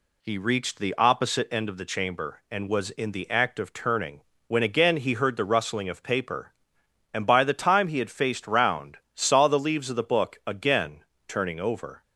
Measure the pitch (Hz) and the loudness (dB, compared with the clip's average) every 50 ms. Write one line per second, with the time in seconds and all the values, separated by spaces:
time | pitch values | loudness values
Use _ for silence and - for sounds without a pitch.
0 | _ _ _ _ _ 113 107 95 95 117 123 127 123 - - - 107 95 - - | _ _ _ _ _ -6 -6 -4 0 0 0 0 -2 -6 -6 -4 -4 -4 0 2
1 | 110 120 127 - 127 113 - 131 110 - 120 113 110 104 95 90 92 - - 104 | 4 4 4 2 0 -2 0 -2 -2 -2 -2 -4 -4 -4 -6 -8 -10 -8 -4 -4
2 | 95 92 90 82 80 71 - - _ _ 113 101 101 95 107 104 95 98 - - | -4 -4 -4 -6 -8 -10 -10 -16 _ _ -8 -8 -2 0 0 0 0 -2 -6 -6
3 | 113 107 98 95 90 - 113 117 123 123 _ - 101 - _ - - 123 117 110 | -8 -6 -6 -8 -6 -2 0 0 0 0 _ -8 -10 -8 _ -6 -2 -2 -2 -2
4 | 90 73 71 71 _ _ _ _ _ _ 117 117 117 107 98 151 165 175 170 151 | -2 -6 -10 -16 _ _ _ _ _ _ 0 0 0 2 2 4 4 4 2 0
5 | 120 127 120 110 135 131 120 113 101 92 113 113 110 - - 107 98 92 87 - | -2 -2 0 0 0 0 0 -2 0 2 2 2 2 0 -6 -6 -6 -6 -8 -8
6 | _ - 123 131 127 - - 65 - - _ _ _ _ _ _ _ _ _ _ | _ -2 -2 -2 -2 -6 -10 -10 -10 -14 _ _ _ _ _ _ _ _ _ _
7 | _ _ - 110 104 104 123 127 135 139 139 - - 180 185 202 202 170 156 135 | _ _ -8 -4 2 6 6 6 6 4 0 0 2 4 4 4 2 0 -2 -2
8 | 117 110 - - 143 131 120 - - 107 107 117 123 107 85 76 71 71 73 - | -4 -4 -2 -2 -2 -2 -2 -6 -4 0 2 4 4 4 0 -2 -8 -14 -20 -20
9 | _ _ _ - - - 135 135 143 151 143 143 139 156 156 151 135 127 127 117 | _ _ _ -4 0 4 6 6 6 6 4 2 0 0 -2 -2 -4 -4 -4 -4
10 | 113 - 123 110 92 - - - _ - 101 98 - 143 139 113 82 73 73 78 | 0 2 2 2 2 0 -4 -12 _ -8 -8 -2 0 2 2 2 0 -2 -10 -18
11 | _ _ _ _ _ - - 107 95 90 82 80 92 113 117 - - 67 65 - | _ _ _ _ _ -6 -4 -2 -2 -2 -4 -4 -4 -4 -4 -4 -8 -14 -14 -18
12 | _ _ _ | _ _ _